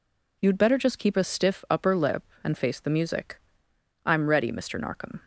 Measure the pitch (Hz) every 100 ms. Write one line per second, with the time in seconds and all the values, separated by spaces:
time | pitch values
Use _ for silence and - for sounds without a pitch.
0 | _ _ _ _ 196 190 220 269 262 -
1 | 208 196 185 - 185 190 - - 190 190
2 | 143 - _ _ 160 151 123 - 143 156
3 | 165 - - - _ _ _ _ _ _
4 | - 160 147 151 120 - - - - -
5 | - -